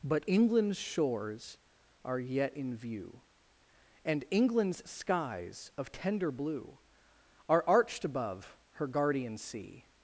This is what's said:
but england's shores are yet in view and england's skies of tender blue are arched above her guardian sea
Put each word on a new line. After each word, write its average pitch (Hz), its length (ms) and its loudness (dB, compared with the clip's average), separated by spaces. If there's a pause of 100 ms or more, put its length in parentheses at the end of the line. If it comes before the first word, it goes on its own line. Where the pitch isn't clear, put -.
but 147 220 0
england's 214 520 4
shores 113 800 -2 (460)
are 127 160 -2
yet 131 360 -2
in 131 200 -4
view 110 460 -10 (840)
and 151 240 0
england's 220 600 2
skies 123 880 -4
of 139 140 -6
tender 185 400 -2
blue 139 460 -6 (720)
are 165 180 6
arched 220 360 4
above 117 540 -4 (140)
her 143 160 -4
guardian 135 480 0
sea 101 500 -12 (180)